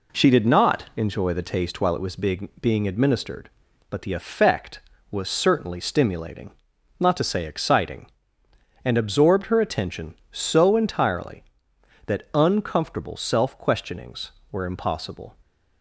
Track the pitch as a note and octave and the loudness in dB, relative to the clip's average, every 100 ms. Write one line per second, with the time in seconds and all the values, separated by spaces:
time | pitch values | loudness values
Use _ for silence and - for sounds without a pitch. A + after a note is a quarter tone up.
0 | _ - C#3+ B2 A2 D#3+ A3 - - - | _ 2 6 6 6 4 4 0 -8 -4
1 | G#2+ G2+ F#2 E2+ F2 F#2+ F2 - F#2 E2+ | -4 0 -2 -2 -4 -4 -4 -2 -2 0
2 | F#2 - G2 F#2 G#2 - A#2+ A2 G#2 F#2+ | -6 -2 -2 -2 -8 -4 0 0 0 0
3 | C#3 A#2 - - - _ _ _ _ G2+ | 0 0 -4 -12 -16 _ _ _ _ -10
4 | F#2+ E2+ - - G#3 D#2 - - - _ | -6 -8 -8 2 2 2 -6 -20 -20 _
5 | _ G2+ F#2+ - F#3+ F3 - F2+ - D3+ | _ -6 -6 -2 0 0 -2 -8 -2 2
6 | A#2+ E2+ E2 - G2 _ _ _ _ _ | 2 0 -8 -12 -18 _ _ _ _ _
7 | F3+ F3 - F#2 D#2+ - - B2+ E2 B1 | 0 0 -2 -4 -6 -8 0 0 0 -10
8 | - _ _ _ _ _ _ _ C3 A#2 | -16 _ _ _ _ _ _ _ 0 0
9 | A2 G2 D#3 G3 - A3+ A3 - F2+ - | 0 4 6 4 2 0 0 -2 -4 -6
10 | D#2 - _ - - D#3+ F#3 A3 A3 - | -12 -16 _ -10 0 4 6 4 0 0
11 | A#2+ F2 - - _ _ _ _ _ _ | 0 0 -8 -16 _ _ _ _ _ _
12 | - G2+ - D3 D#3+ G#3 G3+ F3 D#3+ C#3+ | -4 -4 0 4 4 4 0 -2 -2 -6
13 | A#2+ D#2+ - A#2+ B2+ - - A2+ - - | -8 -10 -2 0 0 -2 -2 -2 -4 -12
14 | B1 - - _ _ G2 F2+ F2+ - D#2+ | -12 -16 -18 _ _ -6 -4 -2 -4 -4
15 | - - - _ _ _ _ _ | -8 -14 -16 _ _ _ _ _